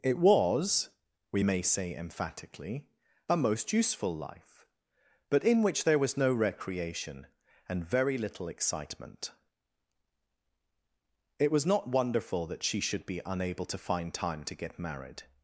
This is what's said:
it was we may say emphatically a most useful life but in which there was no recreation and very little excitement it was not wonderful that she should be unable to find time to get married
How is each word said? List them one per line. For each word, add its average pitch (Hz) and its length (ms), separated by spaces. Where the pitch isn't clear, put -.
it 127 140
was 170 720
we 98 120
may 98 200
say 90 340
emphatically 85 920
a 175 80
most 110 360
useful 147 420
life - 520
but 143 140
in 226 200
which 190 220
there 156 140
was 135 180
no 135 160
recreation 87 920
and 90 160
very 131 320
little 101 320
excitement - 840
it 147 140
was 151 160
not 196 220
wonderful 120 580
that 82 160
she - 160
should - 260
be 90 200
unable 92 400
to - 120
find 87 360
time 78 320
to - 100
get - 240
married 73 460